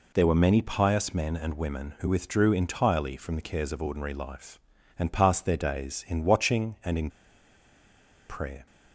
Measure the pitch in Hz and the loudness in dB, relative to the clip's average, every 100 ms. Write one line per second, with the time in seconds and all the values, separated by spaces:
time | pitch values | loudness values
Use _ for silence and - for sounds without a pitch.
0 | _ - 85 82 90 110 110 - 98 104 | _ 2 4 6 6 4 2 0 2 2
1 | - 90 78 82 78 76 78 69 71 - | -2 -4 -4 -4 -6 -4 -4 -4 -10 -6
2 | 80 92 - 107 107 95 90 - 117 82 | -2 -2 -2 2 4 4 0 0 0 2
3 | 69 67 - 80 - 82 73 78 78 73 | -2 -8 -6 -8 -4 -4 -4 -4 -6 -6
4 | 73 69 67 69 - - _ _ _ - | -6 -6 -10 -12 -18 -20 _ _ _ -4
5 | 87 - 95 90 - 82 73 69 67 - | -4 4 4 4 -2 -2 -2 -4 -8 -12
6 | - 82 82 110 - 117 110 104 90 82 | -6 -2 4 4 4 -2 -2 -6 -4 -2
7 | 78 _ _ _ _ _ _ _ _ _ | -2 _ _ _ _ _ _ _ _ _
8 | _ _ - - 73 67 - _ _ | _ _ -18 -10 -8 -10 -20 _ _